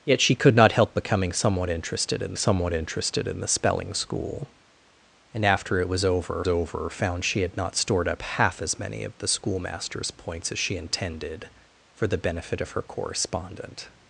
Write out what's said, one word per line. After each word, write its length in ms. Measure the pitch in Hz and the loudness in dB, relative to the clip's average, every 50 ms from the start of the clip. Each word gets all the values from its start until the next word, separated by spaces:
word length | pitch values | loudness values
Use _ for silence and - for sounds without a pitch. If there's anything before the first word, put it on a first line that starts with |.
| _ | _
Yet 160 | 143 135 - | 4 4 4
she 160 | - - 135 | 6 2 4
could 200 | - - - 110 | 6 6 6 10
not 180 | 117 110 107 - | 10 8 8 8
help 200 | - 110 - - | 6 4 4 2
becoming 380 | 107 - - 113 98 95 87 | -4 0 2 2 2 2 0
somewhat 380 | 85 - - 110 98 90 90 87 | 0 2 2 2 2 2 0 0
interested 520 | 85 82 - - - - - - - - | -2 -2 -2 -6 -4 -4 -2 -2 -2 -4
in 140 | - - 92 | -4 -6 -4
somewhat 400 | - - 117 101 92 87 87 85 | 0 2 4 4 4 2 0 0
interested 540 | 80 80 - - - - - - - 104 | -2 -2 -4 -4 -4 -4 -2 -2 -2 -2
in 140 | 95 92 92 | -2 -4 -6
the 80 | - - | -2 -2
spelling 460 | - - - 101 92 - - 92 98 | -2 2 2 2 0 0 -4 -4 -6
school, 560 | - - - - - - - - - 143 - _ _ _ _ _ _ _ _ _ _ _ _ _ _ _ _ | -6 -4 -4 -4 -4 -4 -6 -6 -8 -10 -12 _ _ _ _ _ _ _ _ _ _ _ _ _ _ _ _
and 140 | - 113 107 | -4 0 4
after 340 | 101 98 92 - - 101 92 | 4 4 2 2 -2 0 0
it 80 | 90 90 | 2 0
was 160 | 90 90 98 | 0 2 2
over 400 | 92 90 90 82 - 87 85 87 | 2 2 2 0 -2 -4 -2 0
over 420 | 92 87 85 82 78 - 82 80 82 | 2 2 2 0 -2 -4 -6 -6 -6
found 360 | - - 107 92 87 90 90 | -4 -2 -2 -2 -2 -2 -2
she 180 | - - 104 | -2 0 0
had 140 | 90 87 - | -2 -2 -2
not 200 | 101 92 - - | -4 -6 -2 -2
stored 320 | - - - 110 90 85 87 | -2 0 2 2 2 2 0
up 140 | 82 - | -2 -4
half 400 | - - - - 113 95 - - | -6 -8 4 4 4 4 4 -2
as 160 | - 78 - - | -4 -6 -4 -4
many 260 | 101 98 107 110 107 | -6 -8 -6 -6 -8
of 140 | 104 - _ | -8 -8 _
the 100 | 101 - | -2 -2
schoolmaster's 840 | - - - 110 95 92 90 90 87 - - - - - - - | -2 -2 -2 -2 -2 -2 -4 -6 -6 -8 -8 -8 -6 -6 -8 -8
points 400 | - - - - 85 82 - - | -10 -10 -10 -8 -8 -6 -6 -6
as 80 | 110 - | -4 -4
she 180 | - - 104 | -4 -4 -4
intended, 720 | 87 82 80 - - 101 87 80 78 76 78 80 - - - - - _ _ _ _ _ _ _ | -6 -4 -6 -6 -4 -4 -6 -6 -6 -8 -8 -8 -10 -14 -18 -20 -20 _ _ _ _ _ _ _
for 120 | - 117 | -2 0
the 120 | 95 98 82 | 0 0 0
benefit 420 | - 90 85 82 - - 98 - | 0 -2 -2 -2 -4 -6 -4 -4
of 100 | - - | -4 -4
her 120 | - - | -6 -8
correspondent. 1080 | - - - 110 98 - - - - - - 90 95 92 - - - - - - - - - _ - | -8 -6 -8 -6 -6 -4 -4 -4 -4 -2 -4 -6 -6 -8 -12 -12 -12 -14 -14 -16 -18 -18 -20 _ -20